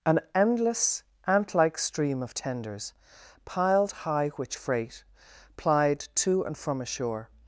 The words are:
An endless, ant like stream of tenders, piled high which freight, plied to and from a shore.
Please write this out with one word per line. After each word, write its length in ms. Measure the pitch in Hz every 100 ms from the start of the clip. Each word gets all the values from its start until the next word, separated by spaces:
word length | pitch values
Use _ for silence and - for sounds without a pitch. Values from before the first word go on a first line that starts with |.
An 160 | 165 160 -
endless, 680 | 185 214 240 233 233 - - _ _ -
ant 260 | 202 208
like 240 | 180 160 -
stream 460 | - - 147 135
of 100 | 123
tenders, 600 | - 135 123 110 104 - _ _ - - -
piled 460 | - - 185 196 202
high 380 | - 165 147 147 -
which 200 | 131 -
freight, 460 | - 120 117 - _ _ - - - -
plied 500 | 165 147 147 143 -
to 280 | - 190 185
and 120 | - 151
from 240 | - 135
a 40 |
shore. 460 | 123 - 123 110 110 -